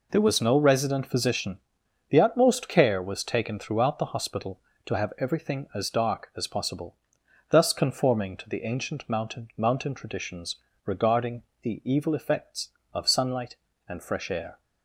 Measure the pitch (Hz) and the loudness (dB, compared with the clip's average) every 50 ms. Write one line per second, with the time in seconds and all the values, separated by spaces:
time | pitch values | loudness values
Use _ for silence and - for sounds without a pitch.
0 | _ _ - 202 208 220 202 - 117 113 127 147 147 139 135 131 139 135 139 135 | _ _ 0 2 2 2 2 2 2 4 4 6 6 6 6 4 2 -2 -2 -2
1 | 127 - - 131 120 127 117 - - - - - _ _ _ _ _ _ _ _ | -2 0 -2 0 2 2 0 0 -4 -6 -8 -10 _ _ _ _ _ _ _ _
2 | _ _ - 147 190 233 - 240 254 254 - - - - - 180 147 113 98 92 | _ _ 6 6 6 6 6 6 6 6 6 2 -6 2 4 6 6 6 4 -2
3 | 90 95 98 - - - - 120 107 - 107 101 - - 110 110 123 143 160 - | -4 -4 -6 -6 -4 -2 -2 -2 -2 -2 -8 -8 -6 -2 0 2 2 0 0 -2
4 | - - - 113 - - - 98 - 95 92 _ _ _ _ _ _ - 110 95 | -6 -4 -4 -6 -6 -4 -6 -6 -6 -6 -12 _ _ _ _ _ _ -4 -2 -2
5 | 104 104 - - 131 127 170 156 - - 143 135 143 _ - 104 98 - - 117 | -2 -4 -4 -6 -4 -2 -2 -4 -4 -6 -6 -6 -8 _ -8 -6 -6 -2 0 0
6 | 113 110 98 - - - _ - - - - 104 - - 104 95 85 - _ _ | 0 0 -2 -4 -8 -16 _ -10 -10 -4 -4 -4 -4 -4 -8 -8 -12 -14 _ _
7 | _ _ _ _ _ _ _ _ _ _ - 156 165 - - - 156 135 - - | _ _ _ _ _ _ _ _ _ _ 4 4 6 4 0 0 0 -2 0 2
8 | - 135 120 110 101 92 92 - - 107 - - - 110 120 131 - - 160 139 | 2 2 2 2 -2 -6 -8 -14 -10 -8 -8 -6 -4 -4 -6 -6 -6 -6 -10 -10
9 | - - 117 110 113 113 - 123 117 117 _ - 107 117 131 131 - 143 131 - | -6 -4 -4 -4 -4 -6 -10 -14 -14 -14 _ 0 0 0 0 0 -4 -8 -8 -8
10 | - 110 - 92 - - 92 87 87 - - _ _ _ _ _ _ - 98 90 | -10 -10 -8 -8 -8 -8 -10 -10 -10 -10 -12 _ _ _ _ _ _ -6 -2 0
11 | 117 113 117 120 120 120 120 120 _ _ _ _ _ 120 104 - _ 123 131 147 | 2 2 2 2 0 -2 -8 -10 _ _ _ _ _ -6 -6 -4 _ 0 0 2
12 | 147 165 156 - - - 151 - - _ _ - - - _ _ _ _ _ - | 2 0 -2 -2 0 -2 -2 -2 -4 _ _ -12 -12 -12 _ _ _ _ _ -2
13 | - - - - 131 127 127 127 123 - - _ _ _ _ _ _ - 90 87 | 2 2 2 2 2 0 -2 -6 -6 -10 -14 _ _ _ _ _ _ -12 -12 -10
14 | - - 104 90 - - 95 85 82 85 - _ _ _ _ _ | -4 -4 -4 -4 -2 -4 -4 -4 -6 -8 -14 _ _ _ _ _